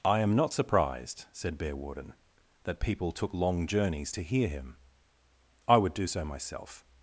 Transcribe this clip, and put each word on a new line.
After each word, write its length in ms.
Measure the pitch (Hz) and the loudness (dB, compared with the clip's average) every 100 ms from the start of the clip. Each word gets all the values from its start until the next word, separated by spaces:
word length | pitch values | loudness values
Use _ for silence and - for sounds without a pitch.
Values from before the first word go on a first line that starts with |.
"I 160 | 95 110 | 4 4
am 160 | 104 | 4
not 180 | 110 156 | 4 2
surprised," 720 | - 131 101 71 64 62 - - | 0 4 4 4 -2 -10 -14 -16
said 260 | - 90 76 | -8 -6 -4
Bearwarden, 540 | 78 69 69 71 67 - _ _ _ _ | -6 -4 -8 -10 -12 -18 _ _ _ _
"that 160 | - 85 | -8 -2
people 320 | - 101 87 | -2 0 -2
took 220 | - 104 | -2 -4
long 340 | 87 90 90 82 | 0 0 0 0
journeys 460 | 104 101 73 73 | 2 0 -2 -6
to 120 | - | -8
hear 260 | 82 131 107 | -2 0 0
him. 280 | 73 65 - - _ _ _ _ _ _ _ - | -4 -10 -18 -20 _ _ _ _ _ _ _ 4
I 120 | 117 | 6
would 160 | 95 | 6
do 120 | - | 0
so 200 | 92 92 | -2 -2
myself." 600 | 78 69 - 64 - - _ _ | -6 -8 -10 -12 -14 -18 _ _